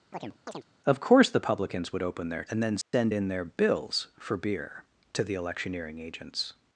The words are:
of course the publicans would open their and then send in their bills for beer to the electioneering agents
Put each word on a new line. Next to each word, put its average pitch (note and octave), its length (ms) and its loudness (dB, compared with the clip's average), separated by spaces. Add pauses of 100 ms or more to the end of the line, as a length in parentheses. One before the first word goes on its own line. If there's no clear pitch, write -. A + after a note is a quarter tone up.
(840)
of C3+ 140 4
course B3+ 300 10
the B2 100 2
publicans F#2+ 540 -2
would F#2 80 -2
open F2+ 260 -4
their E2 160 -6
and A2 160 -2
then A2 160 0
send A2+ 380 0
in G2+ 160 0
their F#2 160 -2
bills - 640 0 (100)
for G#2+ 200 -4
beer F2+ 460 -6 (280)
to A#2 120 0
the G2 100 -4
electioneering F2 640 -6
agents D#2+ 560 -10 (220)